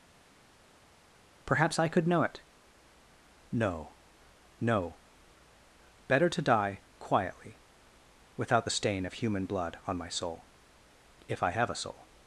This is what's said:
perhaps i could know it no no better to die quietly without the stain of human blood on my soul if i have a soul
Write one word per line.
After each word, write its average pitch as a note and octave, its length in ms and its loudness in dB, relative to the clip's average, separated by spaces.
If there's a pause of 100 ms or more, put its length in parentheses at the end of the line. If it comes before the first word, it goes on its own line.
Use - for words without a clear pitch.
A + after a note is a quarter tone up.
(1500)
perhaps D#3 320 2
i E3 120 2
could E3+ 180 2
know E3+ 160 4
it - 200 -2 (1080)
no F#2+ 420 -2 (680)
no G#2 380 0 (1080)
better D#3+ 220 6
to E3+ 120 -2
die G#2 400 2 (180)
quietly G#2 580 -2 (800)
without A#2 300 2
the - 40 -4
stain G2 360 -2
of F2+ 100 -8
human G2+ 320 -2
blood F2 400 -4
on F#2 120 -4
my E2+ 100 -10
soul E2+ 380 -8 (800)
if A2+ 140 -2
i F#2 80 2
have A2 200 0
a - 60 -6
soul - 320 -12 (180)